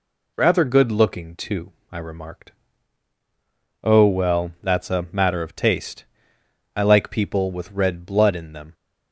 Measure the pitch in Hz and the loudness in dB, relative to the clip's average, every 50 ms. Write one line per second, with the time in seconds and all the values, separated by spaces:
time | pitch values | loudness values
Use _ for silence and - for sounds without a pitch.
0 | _ _ _ _ _ _ _ - 123 160 180 180 156 127 120 135 135 117 107 107 | _ _ _ _ _ _ _ 0 0 2 2 2 0 4 4 2 4 4 4 2
1 | 110 - - 90 82 82 82 - - - 104 90 85 90 _ _ _ _ 95 87 | 2 2 2 -10 -12 -12 -14 -14 -6 -6 -4 -6 -6 -10 _ _ _ _ -12 -10
2 | 82 82 80 82 80 80 - _ - - _ _ _ _ _ _ _ _ _ _ | -10 -10 -10 -12 -12 -14 -14 _ -20 -20 _ _ _ _ _ _ _ _ _ _
3 | _ _ _ _ _ _ _ _ _ _ _ _ _ _ _ _ - 107 110 110 | _ _ _ _ _ _ _ _ _ _ _ _ _ _ _ _ 0 4 6 6
4 | 107 104 95 92 92 90 87 87 87 87 - _ - 95 92 90 - - 92 90 | 6 6 4 0 0 0 0 0 -2 -4 -10 _ -2 -2 -2 -2 -2 -4 -4 -4
5 | 85 82 90 98 95 92 87 85 82 78 - - - 113 92 82 - - - - | -4 -6 -2 0 0 0 0 -2 -6 -8 -8 -2 0 0 0 -2 -6 -14 -18 -18
6 | _ _ _ _ _ _ _ _ _ _ _ _ _ _ _ 104 104 104 107 107 | _ _ _ _ _ _ _ _ _ _ _ _ _ _ _ -2 4 6 4 4
7 | - - - 113 101 - - 98 95 95 90 90 87 - 98 98 95 95 90 85 | 4 0 -4 -4 -4 -2 0 -2 -2 -2 -4 -8 -10 -8 -4 -2 -2 -2 -2 -4
8 | 87 87 98 104 107 104 87 87 82 78 76 76 76 78 - _ _ _ _ _ | -10 -2 2 2 2 2 2 -2 -10 -12 -14 -14 -16 -16 -20 _ _ _ _ _
9 | _ _ | _ _